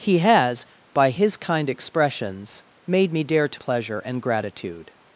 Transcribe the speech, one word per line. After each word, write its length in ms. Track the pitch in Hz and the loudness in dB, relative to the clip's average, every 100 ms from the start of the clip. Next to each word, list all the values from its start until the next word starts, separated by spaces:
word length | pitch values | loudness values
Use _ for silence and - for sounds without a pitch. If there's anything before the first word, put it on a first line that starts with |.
He 160 | - 175 | 2 2
has, 480 | 190 220 123 120 - _ _ | 6 4 4 -2 -12 _ _
by 160 | 143 135 | 2 2
his 260 | 127 208 - | 4 0 0
kind 320 | - 160 143 | -4 -2 -2
expressions, 920 | 120 - 165 147 - 107 95 104 - _ _ - | -6 -6 0 0 0 -8 -8 -14 -20 _ _ -2
made 260 | 185 190 | 0 2
me 100 | 160 | 0
dare 240 | 147 160 147 | 0 0 0
to 120 | - | -4
pleasure 400 | - 123 110 107 | -4 -4 -2 -8
and 240 | - 123 | -6 -6
gratitude. 720 | 127 110 104 - 95 85 80 _ _ | -2 -2 -4 -8 -12 -12 -18 _ _